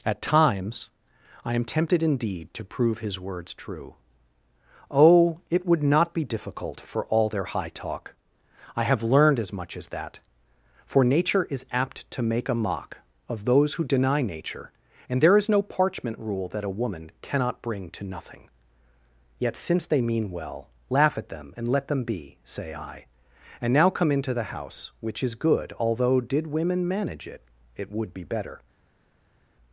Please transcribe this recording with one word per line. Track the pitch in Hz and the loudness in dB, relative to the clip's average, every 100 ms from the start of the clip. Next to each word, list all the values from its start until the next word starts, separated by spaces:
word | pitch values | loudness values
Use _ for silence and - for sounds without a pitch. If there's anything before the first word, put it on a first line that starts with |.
At | 107 104 | -2 -2
times | - 156 156 98 95 - - _ _ _ _ - | 2 4 4 2 -4 -6 -10 _ _ _ _ -12
I | 120 | -4
am | 120 | -2
tempted | 120 156 160 170 | 0 0 2 2
indeed | 160 135 110 90 80 | 2 0 -2 -4 -8
to | - | -12
prove | 98 - 117 110 | -10 0 0 0
his | 107 92 | -6 -6
words | 92 90 82 | -6 -8 -8
true. | - - 85 69 - _ _ _ _ _ _ _ - - | -12 -10 -10 -12 -18 _ _ _ _ _ _ _ -20 0
Oh! | 139 160 175 170 160 _ | 8 10 10 6 0 _
it | 175 | -2
would | 185 165 | 2 2
not | 143 147 165 | 4 4 2
be | 165 | -2
difficult | 147 110 - - 87 73 | -2 -4 -4 -6 -8 -8
for | - 113 | -6 -6
all | - 110 110 | 0 2 2
their | 101 | 0
high | 90 98 82 | -2 -4 -4
talk; | - 85 76 - _ _ _ _ _ - | -8 -8 -8 -10 _ _ _ _ _ -10
I | - | -4
have | 113 123 | 0 0
learned | 113 135 151 131 | 4 4 4 2
as | 104 | -2
much | 98 87 90 | -6 -8 -8
as | - | -8
that, | 80 78 - _ _ _ _ _ _ _ | -8 -8 -14 _ _ _ _ _ _ _
for | 135 | 2
Nature | 123 143 - 196 - | 4 2 2 -2 -2
is | 135 - | -6 -4
apt | 123 131 - - | -4 -4 -8 -10
to | - | -4
make | 113 113 123 | -2 -2 -2
a | |
mock | 120 104 78 - - _ _ - | -2 -2 -2 -6 -20 _ _ -10
of | 117 | -4
those | 107 131 147 | 2 4 4
who | - | 0
deny | 147 131 131 147 | 0 2 2 0
Nature, | 113 80 - - - _ _ _ - | -2 -6 -10 -12 -16 _ _ _ -6
and | 151 | 4
there | 160 208 | 6 6
is | 202 | 4
no | 208 | 0
parchment | 202 - 185 - 120 110 | 0 -2 -2 -2 -8 -6
rule | 110 95 90 | -4 -4 -4
that | 107 | -4
a | 98 95 | -4 -2
woman | 120 82 80 _ | -4 -4 -12 _
cannot | - 139 123 - | -4 -2 -2 -4
bring | 120 104 87 | -8 -6 -8
to | - | -8
nothing. | 98 95 - - - _ _ _ _ _ _ _ _ _ | -8 -8 -12 -20 -20 _ _ _ _ _ _ _ _ _
Yet, | 120 | -2
since | - - 175 | 0 2 2
they | - 143 | 2 2
mean | 117 113 104 | 2 0 -2
well, | 87 76 69 - _ _ | -6 -8 -10 -14 _ _
laugh | 131 151 | 4 4
at | - - | 2 -10
them | 78 73 120 | -14 -12 -6
and | 117 | -2
let | 135 - | -2 0
them | 143 | -4
be, | 120 95 71 _ | -2 -6 -8 _
say | - - 82 | -8 -6 -6
I. | 71 71 69 - _ _ _ - - | -10 -12 -14 -20 _ _ _ -20 -6
And | 120 | 2
now | 135 180 | 4 4
come | 185 160 | 4 0
into | 139 131 | 2 0
the | 120 110 | -4 -4
house, | 82 69 - - _ | -8 -10 -12 -12 _
which | 110 - | -6 -2
is | 127 | -4
good, | 117 160 113 76 - | 0 2 2 0 -2
although | 113 113 123 131 | -2 2 2 2
did | 113 139 160 | 2 -2 -2
women | 156 170 180 175 | -2 -2 0 -2
manage | 196 196 78 80 | -2 -4 -6 -12
it, | 71 _ _ _ | -14 _ _ _
it | - 98 | -10 -6
would | 104 101 | -4 -4
be | 95 | -8
better." | 85 113 95 - _ _ _ _ _ _ _ _ _ _ _ | -6 -6 -6 -12 _ _ _ _ _ _ _ _ _ _ _